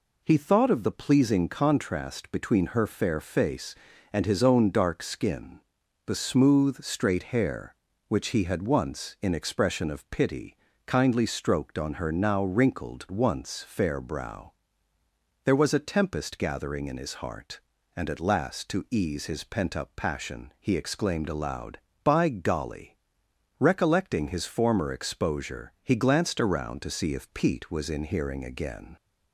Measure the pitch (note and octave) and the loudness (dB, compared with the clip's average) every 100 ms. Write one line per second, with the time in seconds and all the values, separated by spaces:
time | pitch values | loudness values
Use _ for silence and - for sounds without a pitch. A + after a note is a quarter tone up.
0 | _ _ - D#3 - G3+ C4 D3 G#2 - | _ _ 2 2 6 4 6 2 0 -4
1 | - C#3+ A2+ G2 E2+ - C#3+ C#3+ - E2 | 4 4 6 2 2 2 2 2 0 -6
2 | C2+ - - - - G#2+ E2+ A#2+ G#2 - | -6 -10 -8 -8 2 2 2 0 -2 -2
3 | G2 D#2 - - G2 C2+ - - - - | -2 -2 -2 0 0 -2 -12 -16 -20 -20
4 | _ G#2 G2+ F#2 B2+ B2+ G#2+ G#2 F2+ E2 | _ -2 0 4 6 6 6 4 2 0
5 | - - A2 C2+ - B1+ _ _ _ _ | -10 -2 -2 -2 -8 -20 _ _ _ _
6 | - G2+ - B2+ C3+ C#3 C#3 B2+ - - | -8 -6 0 4 6 6 4 -2 -10 -2
7 | G#2+ F2+ - A#2+ F2+ A#1 G1+ _ _ _ | 0 0 0 -2 0 -4 -12 _ _ _
8 | _ G#2 - A#2 F2 F2 G2+ C#3 C#2+ - | _ -2 2 0 0 -2 2 0 0 -6
9 | - - G2 D#2+ - - G2+ - D#2+ D2 | -14 -4 -2 -2 -2 0 0 0 -4 -6
10 | _ - B2+ C2 G#1+ _ _ _ - B2+ | _ -2 -2 -2 -12 _ _ _ -2 2
11 | C3 A#2 A2 - - E2+ C#2 - D#2 C#2+ | 4 4 0 -2 0 0 0 -6 -6 -2
12 | D#2+ E2 G#2 G2+ G2 F#2 C3 - B1 B1 | -2 0 0 0 0 4 2 2 -12 -12
13 | - G2 B2 C2+ - - - - F#2 C#2 | -10 -2 0 0 -8 -14 -10 -2 0 0
14 | B1+ D2 A#1+ G#1 - _ _ _ _ _ | -6 -8 -8 -12 -18 _ _ _ _ _
15 | _ _ _ _ - C3+ D3 C#3+ - G3+ | _ _ _ _ 2 4 4 2 0 0
16 | G3 D2+ - - E2+ C#2 C#2+ C#2+ C#2+ B1+ | 2 -2 -6 -4 -4 -2 -4 -4 -6 -6
17 | C2+ - B1 A1 - - _ _ _ - | -10 -8 -10 -10 -14 -18 _ _ _ -6
18 | E2+ C#2 F2 G2 C2+ - - G2 - A2+ | -4 -2 0 0 0 -10 -6 -6 -2 -2
19 | E2 D2 - D2+ - - F2 E2 C2+ - | -2 -4 -6 -8 -6 -4 -4 -4 -8 -6
20 | G2 C#2+ - A#1+ C2 _ - E2+ - - | -4 -4 -10 -12 -14 _ -2 -2 -2 -4
21 | G#2 E2 D2+ D2+ D2 B1+ A1+ - _ _ | -2 -2 -4 -4 -4 -6 -10 -16 _ _
22 | - D#3 E3+ G#2+ G#2 E2 B1 G1+ - _ | 2 4 2 0 -2 0 -2 -10 -18 _
23 | _ _ _ _ _ _ C#3 F#3 E3 E3+ | _ _ _ _ _ _ 2 4 4 2
24 | F#3 E2+ C#2+ F2 - - A#2 G#2+ C#2+ B1+ | 2 -2 -2 -4 -6 0 2 2 0 -4
25 | - - F2 D2 C#2 A#1 A#1 _ - A#2 | -8 -2 -2 -2 -6 -12 -14 _ 0 2
26 | B2+ D3 E3+ - A2+ D#2 A#1 C2+ D#2 - | 4 4 2 0 0 0 -2 -8 -8 -4
27 | E2+ C2+ - - D3+ C#2+ - D#2 D2+ D2 | -4 -4 -8 0 0 0 -4 -4 -4 -4
28 | D2+ F2+ C#2 C2+ B1+ B1+ D2 G#1 G#1+ - | -2 -2 -2 -6 -10 -8 -8 -8 -16 -20
29 | _ _ _ | _ _ _